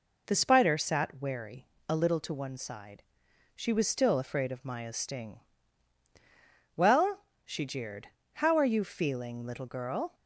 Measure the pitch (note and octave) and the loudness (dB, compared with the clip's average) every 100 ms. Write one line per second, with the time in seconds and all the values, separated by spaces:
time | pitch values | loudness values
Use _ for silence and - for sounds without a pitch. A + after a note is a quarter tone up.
0 | _ _ - G#3 - C4 G3 D3+ - D3+ | _ _ -4 -2 6 6 6 2 0 -2
1 | D#3 C3 C#3 B2+ G#2+ B2+ - _ - D#3+ | -2 -4 -6 -6 -8 -14 -20 _ -4 0
2 | E3+ E3 - C#3+ C3+ C3 - A2+ G#2 G2+ | 2 0 -2 -8 -6 -8 -10 -12 -14 -20
3 | _ _ _ _ _ - - G#3+ - - | _ _ _ _ _ -6 0 2 0 2
4 | B3+ C#3 C3+ D3 B2+ B2 C3+ A#2+ A#2 A#2 | 4 4 0 -2 -2 -6 -8 -8 -8 -8
5 | - C3 A2 A2+ _ _ _ _ _ _ | -6 -8 -10 -14 _ _ _ _ _ _
6 | _ _ _ _ - _ _ - F#3 C4 | _ _ _ _ -20 _ _ 2 6 6
7 | G4 G4 _ _ - - C#3 C3+ A2 G2+ | 4 0 _ _ -12 -8 -6 -6 -6 -10
8 | - _ _ - D#4 D#4+ C4+ A3 G3 - | -14 _ _ 0 4 4 4 2 -2 -2
9 | D#3 B2+ A#2+ A#2+ A#2+ A#2+ B2+ C3 B2 E3 | -2 0 -6 -8 -8 -8 -8 -6 -6 -4
10 | E4+ _ | -6 _